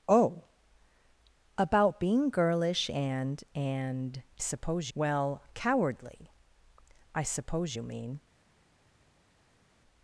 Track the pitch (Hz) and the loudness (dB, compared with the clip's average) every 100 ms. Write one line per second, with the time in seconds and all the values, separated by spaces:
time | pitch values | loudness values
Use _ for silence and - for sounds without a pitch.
0 | - 220 208 170 - _ _ _ _ _ | 6 6 6 0 -18 _ _ _ _ _
1 | _ _ - _ _ - 190 208 208 - | _ _ -20 _ _ -2 2 6 4 2
2 | 175 233 294 180 170 170 170 180 - 143 | 2 2 2 2 2 2 0 0 -2 -2
3 | 135 131 131 143 - 143 139 135 131 131 | -2 -2 -4 -6 -8 -4 -4 -2 -4 -4
4 | 131 131 - - - 143 - 170 143 151 | -6 -8 -16 -10 -8 -4 -4 -4 -4 -2
5 | 151 147 139 139 - - 233 262 156 117 | 0 0 0 -4 -10 -6 0 2 0 -2
6 | 127 - - - _ _ - - - - | -14 -18 -20 -20 _ _ -20 -20 -20 -20
7 | - 160 143 - - 165 170 117 120 117 | -8 -4 -4 -4 -2 -2 -2 -6 -8 -8
8 | 117 139 _ _ _ _ _ _ _ _ | -8 -10 _ _ _ _ _ _ _ _
9 | _ _ _ _ _ _ _ _ _ _ | _ _ _ _ _ _ _ _ _ _